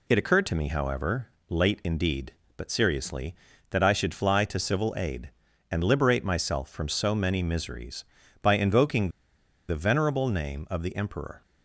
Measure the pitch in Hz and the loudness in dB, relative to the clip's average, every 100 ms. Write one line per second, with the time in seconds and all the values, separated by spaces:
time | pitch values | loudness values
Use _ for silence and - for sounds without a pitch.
0 | _ 101 - 190 196 80 73 76 69 67 | _ 2 4 2 2 -2 0 -2 -2 -2
1 | 73 127 117 _ _ 82 95 104 87 80 | -2 -4 -6 _ _ 2 2 2 -2 0
2 | 85 67 65 _ _ - - - 107 69 | 0 -2 -8 _ _ -14 -8 0 2 0
3 | - 67 76 - _ _ _ 95 95 104 | -4 -8 -10 -12 _ _ _ 2 4 2
4 | 90 - 98 98 104 95 - 95 110 - | -2 0 2 2 0 -4 -2 -2 -2 -2
5 | 85 64 67 _ _ _ _ 82 90 139 | -6 -6 -12 _ _ _ _ 0 2 4
6 | 131 120 98 85 - 71 69 - 76 - | 4 2 0 -2 0 -4 -6 -8 -6 -2
7 | 104 107 92 95 87 82 - 60 58 - | 0 0 0 0 0 -2 -4 -10 -12 -14
8 | - _ _ _ 104 101 98 113 147 120 | -16 _ _ _ 2 4 4 4 4 0
9 | 92 - _ _ _ _ - 80 92 139 | -2 -6 _ _ _ _ -6 -2 2 2
10 | 151 135 131 92 73 71 - 87 87 - | 2 0 0 -2 -4 -8 -6 -4 -4 -4
11 | 104 78 71 - _ _ | -6 -6 -10 -14 _ _